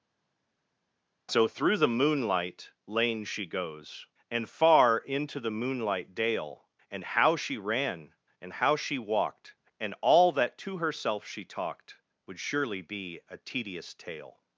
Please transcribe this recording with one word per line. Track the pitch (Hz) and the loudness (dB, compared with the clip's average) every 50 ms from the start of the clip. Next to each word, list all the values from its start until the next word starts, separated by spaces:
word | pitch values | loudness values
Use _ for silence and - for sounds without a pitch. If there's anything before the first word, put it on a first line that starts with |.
| _ _ _ _ _ _ _ _ _ _ _ _ _ _ _ _ _ _ _ _ _ _ _ _ _ - | _ _ _ _ _ _ _ _ _ _ _ _ _ _ _ _ _ _ _ _ _ _ _ _ _ 0
So, | - 120 113 | 4 4 4
through | 110 - - 139 175 214 | 4 2 0 2 2 4
the | 180 156 | 4 2
moonlight | 127 117 120 139 151 156 143 123 104 95 90 87 90 - - - - _ _ _ | 2 4 2 2 2 2 2 2 2 2 2 0 -2 -8 -12 -20 -20 _ _ _
lane | - 107 110 117 120 113 110 104 | -4 0 0 2 2 0 -4 -6
she | - - 110 101 | -8 -8 -8 -8
goes, | 82 95 95 90 82 76 76 78 - - - - _ _ _ _ _ | -4 -4 -4 -4 -4 -8 -12 -14 -16 -18 -18 -18 _ _ _ _ _
And | 117 117 113 98 | -4 -4 -4 -6
far | - - 160 165 160 147 127 120 113 | 0 4 6 8 8 8 8 6 6
into | 110 - - 135 139 151 147 - 143 | 2 0 -4 -4 -4 -4 -4 -6 -4
the | 117 113 | -4 -2
moonlight | 107 110 120 131 131 127 113 104 98 92 90 - | -2 -2 -2 -2 -2 -2 0 0 0 0 -2 -6
dale; | 92 113 113 117 113 95 80 76 65 - _ _ _ _ _ _ | -4 -2 0 0 0 0 -2 -6 -10 -16 _ _ _ _ _ _
And | 101 95 - | -10 -8 -8
how | - - 120 120 156 165 | -2 2 4 4 4 4
she | 151 - - 139 113 | 2 -4 -6 -6 -6
ran, | 95 104 110 127 143 127 90 82 76 - _ _ _ _ _ _ | -4 -2 -2 0 -2 -2 -4 -6 -10 -18 _ _ _ _ _ _
and | - 90 87 | -14 -14 -4
how | - 123 135 151 | 0 2 2 2
she | 147 - - 147 | 2 -2 -6 -6
walked, | 131 110 98 110 104 90 73 - _ _ - _ _ _ _ _ _ | -6 -2 0 0 2 2 0 -4 _ _ -20 _ _ _ _ _ _
And | 113 101 95 _ | -6 -6 -6 _
all | - 123 147 170 180 180 | 2 6 6 8 6 6
that | 147 139 120 - _ - - | 4 2 0 0 _ -10 -10
to | 196 190 170 | -8 -6 -4
herself | 165 156 143 - - 120 107 104 - | -4 -4 -4 -2 -2 -2 -2 -2 -6
she | - - 110 92 | -10 -12 -12 -12
talked, | _ - 107 92 82 73 _ _ - - _ _ _ _ _ _ | _ -6 -6 -6 -6 -6 _ _ -20 -20 _ _ _ _ _ _
Would | - 95 87 | -14 -12 -8
surely | - - 147 147 143 120 104 95 | -6 -4 -2 -2 -2 -2 -4 -8
be | 85 - 104 101 95 90 85 78 _ _ | -8 -10 -10 -10 -8 -10 -12 -14 _ _
a | 92 | -16
tedious | 87 _ - - 127 113 104 90 85 - - | -16 _ -6 -6 -6 -6 -6 -8 -10 -10 -12
tale. | - - - - 82 76 69 64 _ _ _ _ _ | -18 -14 -12 -12 -12 -12 -12 -16 _ _ _ _ _